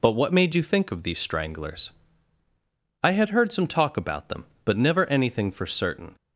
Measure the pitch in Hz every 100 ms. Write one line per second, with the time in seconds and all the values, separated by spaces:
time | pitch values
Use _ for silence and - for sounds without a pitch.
0 | 113 113 139 180 180 170 156 202 190 90
1 | 87 82 - 80 78 80 78 - - _
2 | _ _ _ _ _ _ _ _ _ _
3 | 160 196 214 226 233 - 226 165 151 -
4 | 82 73 - - - _ - 104 139 170
5 | 185 139 127 117 101 - 87 - 90 -
6 | 80 - _